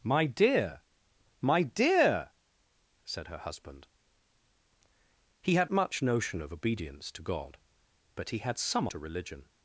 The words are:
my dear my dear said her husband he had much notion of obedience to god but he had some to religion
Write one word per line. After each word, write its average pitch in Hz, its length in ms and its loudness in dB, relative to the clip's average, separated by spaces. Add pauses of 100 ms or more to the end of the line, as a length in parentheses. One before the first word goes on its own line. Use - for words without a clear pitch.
my 143 220 4
dear 151 560 2 (600)
my 156 220 4
dear 202 680 4 (760)
said 82 240 -10
her 82 100 -10
husband 69 480 -12 (1500)
he 180 140 2
had 180 160 2
much - 320 0
notion 117 400 0
of 73 100 -10
obedience 80 600 -4
to - 100 -16
god 80 360 -6 (580)
but 92 140 -8
he 113 80 -4
had 120 200 -4
some 190 320 -2
to - 80 -8
religion 78 480 -8 (200)